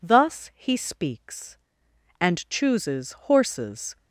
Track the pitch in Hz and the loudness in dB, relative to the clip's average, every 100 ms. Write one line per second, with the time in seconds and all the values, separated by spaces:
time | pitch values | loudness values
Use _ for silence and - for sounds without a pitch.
0 | 170 240 311 - - _ - 254 - - | 6 6 6 -2 -20 _ -4 -4 -4 -6
1 | 151 113 - - - - _ _ _ _ | -6 -6 -14 -18 -18 -20 _ _ _ _
2 | _ _ 180 170 - - 277 233 - 135 | _ _ 0 0 -4 -2 0 0 -2 -6
3 | 127 - - 277 247 - 107 104 - - | -8 -16 2 4 4 -4 -8 -8 -14 -16
4 | _ | _